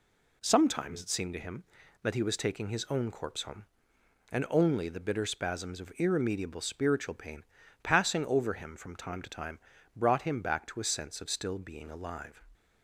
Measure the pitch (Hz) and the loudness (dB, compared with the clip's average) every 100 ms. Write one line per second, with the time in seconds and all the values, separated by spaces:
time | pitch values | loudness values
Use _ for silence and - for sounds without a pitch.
0 | _ _ _ _ - 254 311 - 71 85 | _ _ _ _ 4 6 6 2 -6 -8
1 | 92 - 90 82 87 101 - - - _ | -4 -2 -2 -4 -6 -8 -10 -20 -20 _
2 | 110 123 107 107 110 - 104 113 - 139 | -2 2 0 2 -2 -2 -4 -2 0 0
3 | 117 - 76 - - 87 107 _ _ _ | 0 -2 -6 -6 -8 -12 -16 _ _ _
4 | _ _ _ 123 139 151 170 123 85 87 | _ _ _ -4 2 4 6 4 0 -2
5 | 95 104 107 - 90 90 90 90 92 - | -2 0 0 -2 -2 -2 -6 -8 -10 0
6 | 175 175 120 101 90 85 - - 139 139 | 2 4 2 0 -2 -4 -6 0 2 2
7 | - - - 76 - _ - _ - 165 | 0 -8 -10 -14 -16 _ -20 _ 4 4
8 | 190 165 127 135 117 90 80 82 92 87 | 4 0 4 4 4 -2 -6 -12 -14 -10
9 | - 90 - - 80 80 - - _ 110 | -6 -6 -8 -8 -8 -8 -18 -20 _ 2
10 | 117 127 160 135 92 78 - - 107 - | 4 4 2 -2 0 -2 -2 -4 -2 -2
11 | 73 - - - 95 98 85 78 78 82 | -4 -10 -6 -4 -4 -4 -8 -12 -10 -8
12 | 87 82 - - - - _ _ | -8 -8 -10 -16 -20 -20 _ _